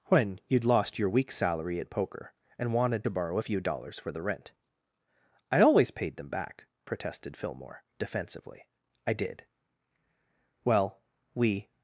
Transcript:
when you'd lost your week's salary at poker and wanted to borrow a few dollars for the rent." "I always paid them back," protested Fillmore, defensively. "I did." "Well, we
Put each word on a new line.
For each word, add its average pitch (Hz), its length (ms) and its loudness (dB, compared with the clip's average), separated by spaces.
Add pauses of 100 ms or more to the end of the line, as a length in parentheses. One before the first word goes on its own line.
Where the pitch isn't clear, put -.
when 104 420 2
you'd 120 180 2
lost 117 320 4
your 101 120 2
week's 123 280 0
salary 87 420 0
at - 120 -8
poker - 420 -6 (240)
and 120 160 -2
wanted 117 300 0
to 117 100 -2
borrow 90 280 -2
a 110 100 -2
few 101 140 0
dollars 76 380 -6
for - 120 -8
the 80 120 -8
rent." 95 280 -6 (1000)
"I 139 80 4
always 214 320 6
paid 82 240 -6
them 71 120 -12
back," - 380 -8 (180)
protested - 520 -8
Fillmore, 65 480 -10 (160)
defensively. - 680 -8 (400)
"I 113 60 0
did." 104 320 -4 (1200)
"Well, 107 360 4 (320)
we 107 360 0 (160)